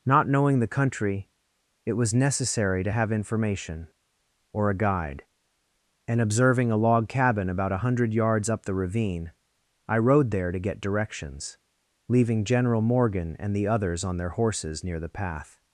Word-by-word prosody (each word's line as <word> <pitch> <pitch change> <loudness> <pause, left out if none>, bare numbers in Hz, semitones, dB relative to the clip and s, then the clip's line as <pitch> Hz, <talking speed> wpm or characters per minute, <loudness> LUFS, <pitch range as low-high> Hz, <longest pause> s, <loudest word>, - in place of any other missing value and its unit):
Not 140 +4 +5
knowing 140 -1 +3
the 115 - +1
country, 105 -7 -2 0.6
it - - -1
was 120 -3 +1
necessary 115 -7 +1
to 105 - -2
have 110 +1 0
information, 100 -6 -3 0.6
or 105 -1 +1
a 95 - -2
guide, 90 -10 -2 0.8
and 115 0 +1
observing 120 +2 +3
a 110 - +1
log 115 0 +3
cabin 125 -7 +1
about 95 +1 -2
a 95 - -2
hundred 120 0 0
yards 110 -1 +1
up 110 - -3
the 100 - -4
ravine, 95 -3 -3 0.6
I 110 +1 +1
rode 130 +1 +5
there 90 -3 -2
to 95 - -4
get 105 +4 -5
directions, 100 -8 -5 0.5
leaving 115 -2 +3
General 120 +1 +2
Morgan 110 -9 +1
and 100 0 -4
the 100 0 -1
others 95 -6 -1
on 90 -2 -4
their 90 0 -5
horses 85 -6 -2
near 85 -3 -6
the 85 0 -9
path. 90 -7 -9
105 Hz, 165 wpm, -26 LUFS, 95-120 Hz, 0.8 s, Not